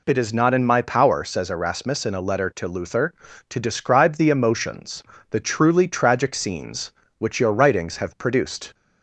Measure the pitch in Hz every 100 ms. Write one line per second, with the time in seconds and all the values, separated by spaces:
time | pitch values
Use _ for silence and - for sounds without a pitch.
0 | - 127 110 113 123 127 123 120 120 120
1 | 135 76 - 104 90 87 85 87 123 139
2 | 113 95 92 95 95 - 92 90 85 117
3 | 160 _ - - _ 127 113 - - 131
4 | 165 151 156 143 113 117 - - - -
5 | - - _ 107 - - 156 170 180 -
6 | 120 123 135 - 104 85 64 - - _
7 | _ _ 110 - 117 104 143 101 85 -
8 | 98 _ 127 123 - - - _ _ _